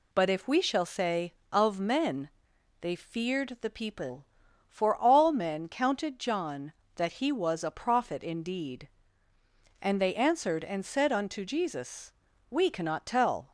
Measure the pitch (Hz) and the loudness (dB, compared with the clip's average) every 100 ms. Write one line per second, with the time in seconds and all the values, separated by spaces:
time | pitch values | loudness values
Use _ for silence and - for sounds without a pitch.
0 | _ - 190 190 - 311 - 202 170 - | _ 2 2 0 2 2 2 0 -2 -2
1 | 175 170 175 _ _ 202 220 190 196 277 | 0 0 -4 _ _ 2 2 0 0 0
2 | 294 139 139 _ _ _ _ _ 175 175 | 0 -2 -8 _ _ _ _ _ -6 -6
3 | - 233 233 269 262 247 220 - 220 - | -6 -4 -2 -2 -4 -6 -8 -6 -10 -6
4 | 143 127 _ _ _ _ _ - 214 - | -8 -8 _ _ _ _ _ 0 2 4
5 | 233 277 320 285 170 156 165 - 254 277 | 8 8 8 4 0 -4 -8 0 0 0
6 | 311 262 - 208 160 143 143 _ _ - | -4 -6 -2 -2 -2 -6 -10 _ _ -4
7 | 170 - 269 262 165 160 160 - - 240 | -4 0 -2 2 0 0 -4 -4 2 2
8 | 233 143 - 165 160 185 143 127 - _ | 2 -8 -4 -6 -4 -6 -6 -10 -14 _
9 | _ _ _ _ _ _ _ _ 196 196 | _ _ _ _ _ _ _ _ -2 2
10 | 190 190 277 330 - 160 - 196 190 277 | 0 2 2 2 -2 -2 -4 -8 -4 0
11 | 285 214 202 - 190 302 349 131 123 - | 2 0 -2 -6 -4 -4 -2 -4 -10 -14
12 | - _ _ _ _ 269 370 - 165 156 | -18 _ _ _ _ 0 0 0 -4 -4
13 | - 247 220 98 - | -2 2 2 0 -6